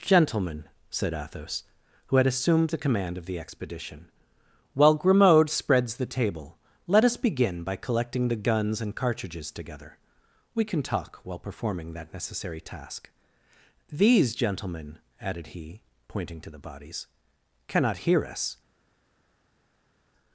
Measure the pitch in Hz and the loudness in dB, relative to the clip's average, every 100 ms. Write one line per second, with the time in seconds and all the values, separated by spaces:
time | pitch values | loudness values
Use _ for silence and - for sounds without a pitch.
0 | - 185 156 110 90 76 - _ _ - | 6 6 6 0 -2 -6 -14 _ _ -4
1 | 92 78 71 80 76 - _ _ _ _ | -2 -2 -8 -10 -8 -10 _ _ _ _
2 | _ 131 131 127 - 165 165 165 139 110 | _ 2 4 2 2 2 2 0 0 0
3 | 90 87 87 87 - - 85 82 - 76 | -2 -6 -6 -8 -8 -12 -10 -10 -12 -14
4 | 87 _ _ _ _ _ _ 135 151 151 | -20 _ _ _ _ _ _ 4 4 6
5 | 180 196 196 160 156 - - 131 123 - | 4 8 8 8 6 -2 2 2 2 -4
6 | 127 131 110 82 76 - _ _ - 202 | -4 0 -2 -2 -12 -20 _ _ 2 4
7 | 240 240 233 131 110 87 85 98 - 117 | 4 2 -2 2 0 0 -6 -6 -2 -2
8 | 120 127 123 113 104 110 107 107 110 - | 0 -2 0 0 0 2 0 -2 -6 -2
9 | 127 113 85 82 78 - 80 73 73 - | -2 -2 -8 -10 -10 -12 -12 -12 -16 -20
10 | _ _ _ _ _ 233 220 165 - 101 | _ _ _ _ _ -4 -2 -2 -2 -4
11 | - - 92 87 101 - 110 90 80 82 | -6 -14 -10 -8 -8 -4 -2 -2 -6 -10
12 | 80 90 - 98 92 80 - 80 69 - | -10 -12 -10 -8 -8 -10 -12 -14 -12 -16
13 | - _ _ _ _ _ _ _ _ 147 | -16 _ _ _ _ _ _ _ _ 2
14 | 214 240 127 - 110 95 95 82 76 80 | 6 6 4 2 -2 0 -4 -6 -8 -14
15 | _ _ 101 85 82 90 78 101 _ _ | _ _ -8 -6 -8 -12 -12 -14 _ _
16 | _ 107 85 82 80 73 76 71 73 - | _ -6 -6 -10 -12 -14 -14 -14 -14 -14
17 | - _ _ _ _ _ - 180 127 98 | -16 _ _ _ _ _ -4 0 0 -2
18 | - 170 85 - - - _ _ _ _ | 0 0 0 -8 -10 -10 _ _ _ _
19 | _ _ _ _ _ _ _ _ _ _ | _ _ _ _ _ _ _ _ _ _
20 | _ _ _ | _ _ _